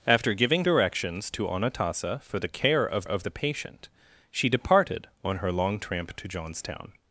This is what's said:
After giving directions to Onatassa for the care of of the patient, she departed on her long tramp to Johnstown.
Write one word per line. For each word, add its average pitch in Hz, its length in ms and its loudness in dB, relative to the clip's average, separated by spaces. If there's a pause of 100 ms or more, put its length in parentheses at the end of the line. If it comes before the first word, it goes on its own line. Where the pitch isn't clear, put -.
After 117 260 4
giving 127 320 2
directions 98 680 2
to 101 160 -4
Onatassa 92 760 -2
for - 160 -6
the 87 100 -4
care 139 360 2
of 95 200 -2
of 95 200 -4
the - 80 -6
patient, - 600 -8 (400)
she - 180 0
departed 123 600 4 (160)
on 95 140 0
her 92 140 0
long 92 260 2
tramp 87 380 -6
to - 120 -12
Johnstown. 82 680 -8 (160)